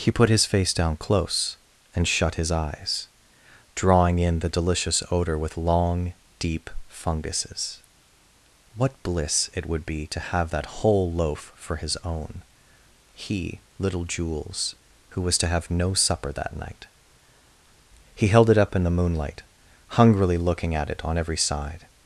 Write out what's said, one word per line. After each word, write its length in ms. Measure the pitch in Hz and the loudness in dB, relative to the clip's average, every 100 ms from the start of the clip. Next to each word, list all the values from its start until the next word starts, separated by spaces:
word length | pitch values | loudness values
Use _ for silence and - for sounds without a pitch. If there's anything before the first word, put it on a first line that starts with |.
He 80 | - | 0
put 220 | - 113 | 4 4
his 160 | 110 | 4
face 280 | - 101 90 | 2 2 0
down 220 | - 82 | 0 0
close, 640 | 78 - 104 82 - - - _ _ _ | -2 0 0 0 -4 -6 -10 _ _ _
and 140 | - 82 | -2 0
shut 320 | - 82 - | 2 0 0
his 140 | 80 | -2
eyes, 560 | 82 78 - - - - _ _ _ - - _ | -2 -2 -6 -8 -8 -8 _ _ _ -20 -20 _
drawing 420 | - 92 90 87 87 | 0 4 6 6 4
in 220 | 87 82 | 2 0
the 160 | 85 | -2
delicious 480 | 87 87 87 - - - | -2 0 0 0 -4 -2
odor 260 | 87 82 78 | -2 0 -2
with 200 | 78 - | -4 -4
long, 560 | 85 85 87 87 90 - _ _ | 0 2 2 0 -4 -8 _ _
deep 300 | 85 80 - - - | -4 -4 -6 -10 -10
funguses. 920 | - 85 80 76 - - - - - _ _ _ _ _ _ _ _ _ 107 | -8 -4 -4 -4 -6 -8 -8 -10 -10 _ _ _ _ _ _ _ _ _ -4
What 260 | 131 - | -4 -2
bliss 460 | 90 87 73 - - | -4 -2 -2 -2 -4
it 120 | - | -6
would 200 | 78 82 | -4 -6
be 220 | 78 78 76 | -4 -8 -6
to 140 | - | -8
have 300 | - 90 82 | -4 -2 -2
that 260 | 76 69 - | -4 -6 -2
whole 340 | 110 101 90 | 2 2 0
loaf 400 | 85 80 73 - - | 0 -2 -4 -12 -20
for 180 | - | -10
his 220 | 78 78 - | -8 -6 -6
own, 380 | 87 82 76 90 - _ _ - _ _ _ | -6 -6 -8 -14 -18 _ _ -20 _ _ _
he, 480 | - - 104 82 85 _ - | -18 -6 -4 -4 -10 _ -4
little 280 | 95 87 | -4 -2
Jules, 680 | 85 - 82 78 - - - - _ _ _ | -6 -4 -4 -4 -8 -6 -8 -8 _ _ _
who 140 | - | -4
was 120 | 90 - | 0 0
to 80 | 87 | 0
have 240 | 85 - | 0 0
no 240 | 87 90 | 0 0
supper 360 | 95 - 85 69 | 0 0 -2 -4
that 240 | 73 - | -6 -8
night! 300 | 80 80 - - _ _ _ _ _ _ _ _ _ _ - - | -8 -12 -14 -20 _ _ _ _ _ _ _ _ _ _ -20 -20
He 140 | - 104 | 0 6
held 240 | 113 113 | 6 8
it 60 | 107 | 6
up 180 | 101 | 4
in 80 | 95 | 2
the 160 | 87 87 | 2 2
moonlight, 420 | 87 80 73 - - _ - - - | 2 0 -4 -10 -20 _ -20 -20 -2
hungrily 500 | - 117 98 95 87 | 8 8 8 4 4
looking 380 | 87 82 85 | 2 0 0
at 160 | 78 76 | -2 -2
it 120 | 78 | -4
on 140 | 80 82 | -2 -2
every 200 | 80 80 | -2 -2
side. 500 | - 73 71 78 - _ | -2 -2 -6 -10 -18 _